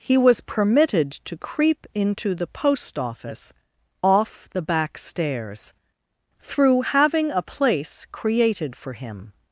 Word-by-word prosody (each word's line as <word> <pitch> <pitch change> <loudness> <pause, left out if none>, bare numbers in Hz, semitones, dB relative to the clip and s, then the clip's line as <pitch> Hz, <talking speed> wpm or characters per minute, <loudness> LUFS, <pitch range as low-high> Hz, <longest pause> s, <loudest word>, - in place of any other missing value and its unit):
He 260 -1 +3
was 250 -2 +6
permitted 210 - +2
to 170 - -7
creep 310 - 0
into 205 -1 -1
the 175 -1 -5
Post 285 - -2
Office 120 -4 -8 0.5
off 195 +4 +2
the 185 - -3
back 160 -1 -2
stairs, 120 - -5 0.6
through 265 -3 +3
having 300 +3 +3
a 180 - 0
place 180 - -2
created 220 - 0
for 130 -2 -10
him. 110 -5 -12
200 Hz, 125 wpm, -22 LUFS, -, 0.6 s, was